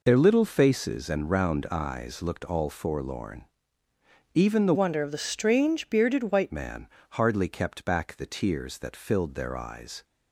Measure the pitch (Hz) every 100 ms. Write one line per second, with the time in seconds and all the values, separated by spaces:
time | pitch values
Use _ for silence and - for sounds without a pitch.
0 | - 123 180 233 214 - 139 131 - 57
1 | - 76 76 95 90 73 - 85 73 64
2 | 60 - 85 - - 85 76 - 82 76
3 | 67 64 53 52 - _ _ _ _ _
4 | _ _ _ 160 202 214 196 170 190 156
5 | 143 147 - - 214 247 294 320 - 220
6 | 240 269 226 202 190 76 62 58 60 -
7 | _ - 113 104 87 - 87 - - 87
8 | 82 - - - 101 76 64 - 64 -
9 | - 101 82 67 62 64 58 58 58 -
10 | _ _ _